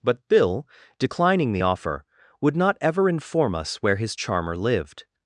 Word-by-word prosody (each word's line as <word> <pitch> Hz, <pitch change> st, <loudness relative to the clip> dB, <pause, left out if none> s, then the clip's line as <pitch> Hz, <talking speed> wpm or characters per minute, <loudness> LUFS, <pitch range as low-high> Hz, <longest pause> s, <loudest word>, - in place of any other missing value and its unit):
But -, -, -1 dB
Bill, 445 Hz, +2 st, +3 dB, 0.3 s
declining 175 Hz, -, +2 dB
the 95 Hz, -1 st, -1 dB
offer, 85 Hz, -6 st, -2 dB, 0.4 s
would 150 Hz, +2 st, +2 dB
not 190 Hz, +3 st, +2 dB
ever 170 Hz, +6 st, +3 dB
inform 160 Hz, -, 0 dB
us 80 Hz, -1 st, -5 dB
where 100 Hz, -2 st, +1 dB
his 110 Hz, 0 st, -4 dB
charmer 85 Hz, -2 st, -3 dB
lived. 90 Hz, -, -3 dB
135 Hz, 160 wpm, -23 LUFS, -, 0.4 s, Bill